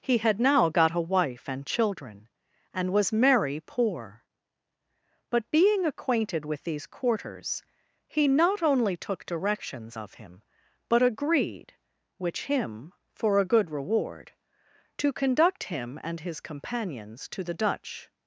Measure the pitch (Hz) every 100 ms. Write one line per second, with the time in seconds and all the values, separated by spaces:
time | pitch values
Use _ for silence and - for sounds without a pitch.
0 | - 240 233 202 254 285 165 165 160 170
1 | 165 185 151 120 - 135 139 - 220 190
2 | 127 101 107 _ _ _ _ 185 185 196
3 | 202 220 262 254 143 147 - - 233 147
4 | 107 107 _ _ _ _ _ _ _ _
5 | _ _ _ 240 - 311 392 415 349 -
6 | - 233 220 160 151 151 - 151 - -
7 | 247 214 - 92 - - _ _ _ _
8 | _ - 294 269 349 403 320 269 220 180
9 | - 190 - 170 196 208 - 127 113 113
10 | 107 - 98 90 _ _ _ _ _ 233
11 | 247 220 294 320 151 98 - _ _ _
12 | _ _ 180 - - 277 147 107 151 _
13 | _ _ 220 202 185 226 170 147 143 220
14 | 120 82 - _ _ _ _ _ _ -
15 | 285 - 269 254 339 _ - 151 120 143
16 | - 165 170 160 - 147 - 240 202 127
17 | 104 110 - - 170 165 214 127 - -
18 | - _